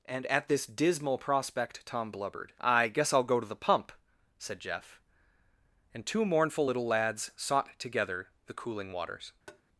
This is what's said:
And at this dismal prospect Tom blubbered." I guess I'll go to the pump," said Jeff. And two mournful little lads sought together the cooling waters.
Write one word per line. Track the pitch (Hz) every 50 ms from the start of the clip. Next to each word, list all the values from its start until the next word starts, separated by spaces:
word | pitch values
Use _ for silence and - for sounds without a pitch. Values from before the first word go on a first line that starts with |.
| _
And | - 127 131 127
at | - 135 143 -
this | - 147 135 -
dismal | - 110 107 147 175 175 143 147 139 131
prospect | 120 - - 139 135 127 - - 127 117 - - - -
Tom | - - 120 113 110
blubbered." | 104 98 101 95 - - 90 - _ _
I | - 123 123 120 117
guess | 113 104 147 147 - -
I'll | 135 123
go | 120 123 120
to | 113
the | 104 107
pump," | - - - 196 123 - - - _ _ _ _ _ _ _ _ _
said | - - 104 90
Jeff. | - 92 85 92 - - - - _ _ _ _ _ _ _ _ _ _ _ _ _ _ _ _ _ _ -
And | 117 107
two | - - 220 226
mournful | 196 170 156 160 156 - - 147
little | 127 123 123 120
lads | 117 110 110 110 113 110 110 - - _
sought | - - - 139 139 127 - - _
together | - 123 113 117 104 95 90 90 92 _ _ _ _
the | - -
cooling | - - 120 110 104 98 95
waters. | 92 87 82 - - - - - _ _ _ - - _ _ _ _